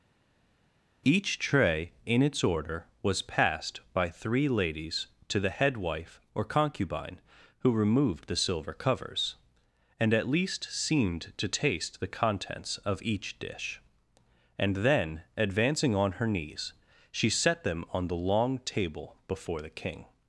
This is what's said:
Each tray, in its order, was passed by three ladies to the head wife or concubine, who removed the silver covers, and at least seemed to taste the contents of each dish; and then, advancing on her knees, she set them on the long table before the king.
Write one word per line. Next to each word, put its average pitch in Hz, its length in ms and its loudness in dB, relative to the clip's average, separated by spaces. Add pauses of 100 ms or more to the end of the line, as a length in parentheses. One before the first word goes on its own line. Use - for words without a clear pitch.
(1080)
Each 185 300 2
tray, 85 560 2 (140)
in 120 160 4
its - 200 2
order, 80 440 -2 (160)
was 95 180 2
passed - 600 0 (120)
by 90 160 2
three 123 400 0
ladies 80 600 -2 (200)
to 107 100 0
the 95 120 2
head 135 260 0
wife 82 420 -6 (140)
or - 120 -2
concubine, 90 760 -2 (380)
who 127 140 4
removed 110 540 2
the 87 100 -4
silver 78 360 -2
covers, - 600 -2 (680)
and 110 140 4
at 110 160 2
least 180 400 -2
seemed 95 680 0
to 110 100 -4
taste - 540 -2
the - 60 -4
contents - 720 -2
of 101 240 -4
each - 360 -4
dish; - 440 -10 (760)
and 101 200 0
then, 98 480 2 (120)
advancing 110 580 2
on 98 180 2
her 113 140 -2
knees, 85 460 -4 (380)
she - 180 0
set - 360 2
them 85 260 -2
on 92 160 0
the 87 100 -2
long 107 440 2
table 80 680 -6
before 82 340 -4
the 80 100 -12
king. - 360 -10 (220)